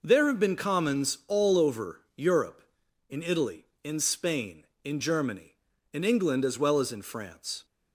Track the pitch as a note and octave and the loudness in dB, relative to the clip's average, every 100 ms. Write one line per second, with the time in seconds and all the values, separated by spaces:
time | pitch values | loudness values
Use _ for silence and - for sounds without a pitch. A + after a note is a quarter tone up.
0 | D#3+ C4 D4 A#3 G3+ F#3 G3+ F#3 D#3 C#3 | 6 6 6 2 0 0 0 0 2 0
1 | C3+ - _ G3+ G3+ F#3 D3+ A2+ F#2 - | -2 -6 _ 2 4 4 4 0 -10 -12
2 | _ - D#3 E3+ F2+ - _ _ _ _ | _ -4 2 2 0 -8 _ _ _ _
3 | _ C#3 E3+ E3+ B2 E2 _ _ C#3+ D#3 | _ -8 -2 0 -2 -4 _ _ -8 -4
4 | - - F3 D3+ G#2 D#2+ _ _ C#3+ D3 | -4 -2 -2 -2 -6 -12 _ _ -8 -6
5 | D3 D#3+ C3+ F#2+ - _ _ _ _ D3 | -2 -2 -2 -6 -14 _ _ _ _ -4
6 | F#3+ A#3+ F3 C3 C3 A#2 D3 D3 B2 A2 | 0 0 0 0 -2 0 0 2 0 -6
7 | - A#2 G2 E2 - - _ _ _ | -12 -12 -12 -12 -12 -12 _ _ _